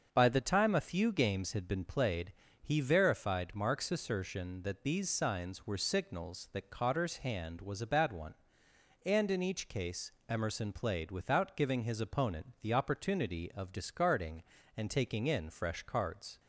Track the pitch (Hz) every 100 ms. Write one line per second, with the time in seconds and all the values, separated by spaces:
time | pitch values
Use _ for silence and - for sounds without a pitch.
0 | _ - 123 131 - 190 214 180 - 175
1 | 226 190 113 98 92 104 90 95 87 -
2 | 117 85 87 - - _ - 151 127 170
3 | 185 113 104 92 90 101 107 143 - 170
4 | - 104 90 101 90 92 98 95 135 180
5 | 190 - 143 95 87 95 - 101 - 196
6 | - 90 85 87 - 98 - - 123 147
7 | 170 - 131 101 82 85 92 98 113 147
8 | 156 90 78 - _ _ _ _ _ _
9 | 180 208 208 185 185 190 - 104 87 90
10 | - _ - 113 110 - 107 - 120 90
11 | 80 92 - 147 190 - 139 131 113 110
12 | 110 - 123 80 - - 107 120 - 143
13 | - 196 107 85 85 - 92 95 - -
14 | 175 135 80 80 - - - - 107 143
15 | 123 113 131 127 78 - 87 - - 123
16 | 90 - - -